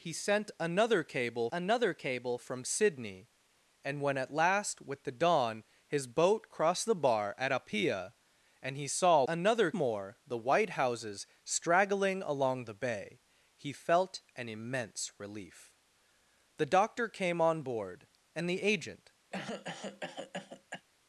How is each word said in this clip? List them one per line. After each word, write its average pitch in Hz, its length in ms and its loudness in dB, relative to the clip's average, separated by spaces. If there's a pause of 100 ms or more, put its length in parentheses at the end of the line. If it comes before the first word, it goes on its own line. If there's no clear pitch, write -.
He 165 120 -8
sent 208 360 0 (100)
another 175 440 2
cable 120 480 -2
another 185 420 2
cable 123 460 -2
from 127 260 -8
Sydney, 117 640 -2 (560)
and 143 160 -4
when 139 160 0
at 131 160 -4
last 185 480 2
with 139 220 -10
the 143 80 -4
dawn 123 520 2 (240)
his 143 200 -2
boat 170 420 2
crossed 165 380 0
the 226 80 2
bar 113 420 2
at 135 160 0
Apia 120 600 -2 (480)
and 131 120 -6
he 139 120 -8
saw 165 400 4
another 185 460 2
more 110 520 -2
the 123 120 -6
white 147 320 2
houses 120 580 -4 (160)
straggling 196 800 2
along 131 400 0
the 113 100 -12
bay 107 460 -6 (380)
he 143 160 -8
felt 180 480 0 (160)
an 123 100 -8
immense 113 720 -6
relief. 101 580 -14 (800)
The 156 60 2
doctor 202 440 2
came 175 320 -2
on 160 220 2
board 110 440 -6 (260)
and 170 160 -4
the 180 140 -2
agent. 170 480 -2 (2000)